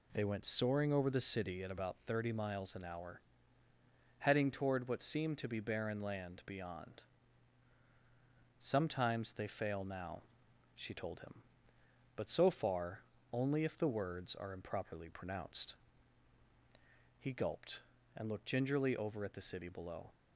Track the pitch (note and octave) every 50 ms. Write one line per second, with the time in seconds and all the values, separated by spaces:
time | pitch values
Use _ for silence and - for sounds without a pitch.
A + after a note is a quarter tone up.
0 | _ _ - G#2+ G#2 G2+ G2+ F#2+ - - - - B2 B2 C3+ C#3+ D3 D3 D3 C#3+
1 | C3+ C3+ C3 B2+ A#2+ - - B2 G2+ F#2+ F2+ F#2 F#2+ F#2 F#2+ F#2+ F#2+ F2+ - -
2 | - - A2+ A2+ A2+ A#2+ A2 G#2+ G#2+ G#2 G2+ G2 F#2+ F#2 - F#2+ F2+ F2 E2+ E2+
3 | F2 F2 F2 - - - - - - - - - - - - - - - - -
4 | - - - - - C#3+ C#3+ D3 C#3 C#3 C3 - C#3+ C3+ C3 B2+ B2+ B2 A#2+ -
5 | - - - D3+ D#3 D#3+ D3+ - - A#2 A#2 A2 G#2 A2+ A2 A2 A2 G#2+ G#2+ G#2
6 | G2+ G2+ G2+ F#2+ F2+ F2 F2+ F#2 - - G2 F#2+ F#2 F2+ F2 D#2+ E2 - - -
7 | - _ - _ _ _ - - - - _ _ _ - - - - _ - -
8 | - - - - - - - - - - _ - - - - C#3 D#3+ D#3 - C3+
9 | B2 A#2 A#2 A2+ A2 - - - G#2+ G2+ - - A2 G#2 G2+ G2 G2 G2 F#2+ F#2
10 | F2+ E2 E2 - - - - - - - - - - _ _ - - - - -
11 | - E2+ E2 - - - - - - - - - - - _ - - - - -
12 | - - _ - G#2+ - - - F3 F#3+ F3 - - G2+ F#2 F2+ F2 F2 G2 -
13 | - - - - - _ - A#2+ B2+ C#3 D3 D#3 D#3 D#3 - - E3+ D3+ A2+ G#2+
14 | G2 F2+ F2 F2+ F#2 - - - G2+ G2 F#2+ F#2+ G2 - - G2+ F2+ - - E2
15 | E2 E2 - - - F2+ F#2+ F#2 E2 - - - - - - _ - - _ -
16 | - - _ _ - - - - - - - - - - - - - - - -
17 | - - _ _ - C3+ B2+ - G#2+ E2 D#2+ - - - - - - - - _
18 | _ _ - - A2 A2 G#2+ G2+ - - - C3 C3+ C3 C#3+ C#3+ C3+ C3 A#2+ -
19 | G#2+ G#2+ G#2 G#2+ G2+ G2 - G2 - - - F2+ F2 F2+ F#2 F#2 E2+ F2 E2 E2+
20 | F2 - - _ _ _ _